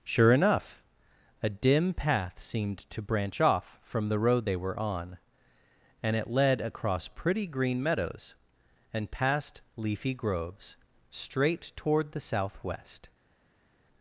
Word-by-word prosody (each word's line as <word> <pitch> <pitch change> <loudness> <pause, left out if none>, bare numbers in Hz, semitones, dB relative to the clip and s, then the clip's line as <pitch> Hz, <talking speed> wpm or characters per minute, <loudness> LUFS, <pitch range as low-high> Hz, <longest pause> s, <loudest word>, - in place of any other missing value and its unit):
Sure 115 0 +7
enough, 130 - +3 0.6
a 110 - +2
dim 140 - +4
path 145 - 0
seemed 100 -4 -3
to 110 - -7
branch 100 -3 -2
off - - +3
from 105 -2 -2
the 105 -1 +1
road 120 0 +3
they 95 -3 +1
were 95 +2 -4
on, 90 -4 -4 0.8
and 110 0 +1
it 110 0 -2
led 135 +1 +4
across 95 -6 -3
pretty 190 +5 -1
green 130 -5 -1
meadows - - -2 0.6
and 110 -2 -4
past 140 +2 0 0.2
leafy 110 +4 -2
groves, 100 -6 -4 0.3
straight 150 +5 0
toward 155 0 +1
the 150 - -5
southwest. 95 -5 -4
115 Hz, 130 wpm, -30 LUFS, 100-135 Hz, 0.8 s, Sure